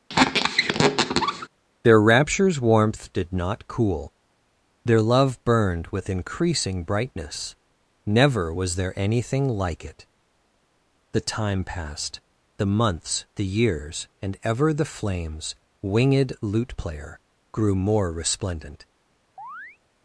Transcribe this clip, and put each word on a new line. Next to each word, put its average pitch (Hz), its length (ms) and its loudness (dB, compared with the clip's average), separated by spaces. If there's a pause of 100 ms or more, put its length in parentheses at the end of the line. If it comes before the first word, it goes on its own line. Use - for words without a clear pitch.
(1800)
Their 113 180 8
rapture's 143 580 4
warmth 110 540 2
did 90 180 -4
not 92 360 -4
cool. 82 460 -2 (720)
Their 113 180 4
love 123 420 2
burned 98 440 2
with - 220 -6
increasing 95 760 -2
brightness. 101 720 -6 (500)
Never 107 480 4
was 90 240 -2
there 92 240 -4
anything 120 500 0
like 95 340 -4
it. - 240 -18 (1040)
The 110 100 0
time 101 420 -4
passed, - 580 -10 (360)
the 104 80 0
months, 101 600 0 (100)
the 104 100 -4
years, 92 640 -2 (140)
and 98 220 -6
ever 127 300 0
the 151 120 -2
flames 82 720 -6 (260)
winged 127 500 2 (100)
lute 113 340 -2
player 78 440 -10 (320)
grew 104 240 2
more 95 360 2
resplendent. 82 760 -6 (1200)